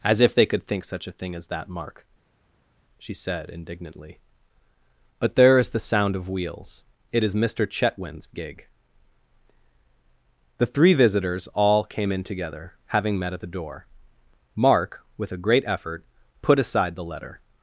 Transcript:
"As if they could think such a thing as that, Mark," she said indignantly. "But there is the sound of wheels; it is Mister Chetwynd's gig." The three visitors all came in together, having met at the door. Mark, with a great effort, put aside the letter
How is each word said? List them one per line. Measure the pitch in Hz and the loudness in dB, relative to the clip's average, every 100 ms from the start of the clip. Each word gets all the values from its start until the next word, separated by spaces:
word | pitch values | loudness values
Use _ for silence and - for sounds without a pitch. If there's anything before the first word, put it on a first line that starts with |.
"As | 104 110 | 2 4
if | 120 | 4
they | - | 4
could | 107 101 - | 2 0 -2
think | 98 | -6
such | - 92 - | -6 -10 -10
a | |
thing | - 92 | -10 -10
as | 87 - | -10 -8
that, | 85 - | -10 -8
Mark," | 87 78 - _ _ _ _ _ _ _ _ _ _ | -10 -10 -16 _ _ _ _ _ _ _ _ _ _
she | - | -12
said | 98 - 87 78 | -8 -6 -6 -8
indignantly. | 85 82 87 82 - 78 - _ _ _ _ _ _ _ _ _ _ | -12 -12 -12 -12 -14 -18 -20 _ _ _ _ _ _ _ _ _ _
"But | 117 | 0
there | - 127 131 | 6 8 8
is | 120 | 4
the | 110 | -2
sound | - 107 101 | 0 2 2
of | 95 92 | -2 -4
wheels; | 95 85 - - - _ _ _ | -4 -4 -8 -14 -18 _ _ _
it | 120 | 0
is | 107 | 0
Mister | 104 113 - 104 | 0 -2 0 -4
Chetwynd's | - 120 - 85 76 - | 0 -2 -2 -12 -12 -14
gig." | - 78 - - _ _ _ _ _ _ _ _ _ _ _ _ _ _ _ _ _ _ _ | -12 -12 -14 -20 _ _ _ _ _ _ _ _ _ _ _ _ _ _ _ _ _ _ _
The | 120 | -2
three | 139 175 | 4 6
visitors | 156 117 98 92 90 - | 8 4 4 -2 -4 -4
all | 104 104 107 | 2 4 4
came | 107 - 101 | 0 -4 -2
in | 95 | -2
together, | 92 92 82 78 85 _ _ | -6 -6 -6 -8 -16 _ _
having | 107 104 98 | -2 0 -2
met | 90 | -4
at | 90 | -6
the | 92 | -10
door. | 90 78 69 _ - - _ _ _ _ | -10 -10 -12 _ -20 -20 _ _ _ _
Mark, | - 131 104 87 - _ - | 2 4 4 0 -10 _ -10
with | 101 | -8
a | 90 | -4
great | 95 123 104 | 2 2 2
effort, | 95 82 82 _ _ _ _ | -6 -6 -12 _ _ _ _
put | - 139 | 2 2
aside | 127 110 90 85 | 2 0 -2 -4
the | |
letter | 85 80 65 - _ _ | -10 -10 -12 -18 _ _